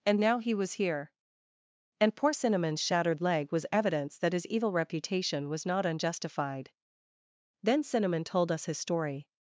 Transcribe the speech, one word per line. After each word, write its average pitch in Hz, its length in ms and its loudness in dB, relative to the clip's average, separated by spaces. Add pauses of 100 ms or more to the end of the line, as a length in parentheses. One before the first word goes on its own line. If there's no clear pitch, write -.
And 208 140 4
now 220 200 2
he 226 140 -2
was 196 200 -2
here! 156 380 -2 (880)
And 214 160 4
poor 302 180 2
Cinnamon's 175 500 2
shattered 170 380 2
leg 165 320 0
was 165 200 0
evidence 165 460 0
that 170 160 0
his 175 120 -2
evil 220 260 0
reputation 160 760 -2
was 156 160 -4
not 185 200 0
unjustified. 156 840 -4 (960)
Then 262 180 2
Cinnamon 185 420 0
told 175 280 0
us 160 140 -2
his 160 120 -4
story. 147 500 -2 (180)